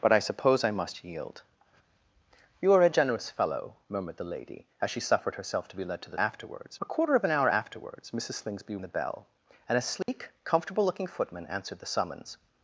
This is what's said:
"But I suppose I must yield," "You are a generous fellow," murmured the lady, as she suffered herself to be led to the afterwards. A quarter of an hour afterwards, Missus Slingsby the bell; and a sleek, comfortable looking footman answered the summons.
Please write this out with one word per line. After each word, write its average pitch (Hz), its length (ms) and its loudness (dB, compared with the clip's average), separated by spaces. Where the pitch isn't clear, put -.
"But 110 100 6
I 110 80 8
suppose 131 440 2
I 110 80 2
must - 320 -6
yield," 82 400 -10
"You 190 140 6
are 185 80 10
a 175 80 8
generous 135 420 2
fellow," 78 460 -2
murmured 95 280 -4
the 87 160 -8
lady, - 340 -10
as 101 100 0
she - 80 -4
suffered - 380 2
herself - 320 -4
to - 80 -16
be 95 80 -4
led 87 180 -6
to - 80 -16
the 82 80 -6
afterwards. - 640 -4
A - 40 -4
quarter 302 300 0
of 196 100 4
an 170 60 2
hour 139 200 4
afterwards, - 640 -4
Missus - 240 -6
Slingsby 104 440 -8
the 92 80 -10
bell; 82 400 -4
and 120 100 4
a - 140 -2
sleek, - 380 -6
comfortable 190 400 2
looking 185 220 -2
footman 87 400 -6
answered 95 320 -8
the - 120 -10
summons. - 460 -4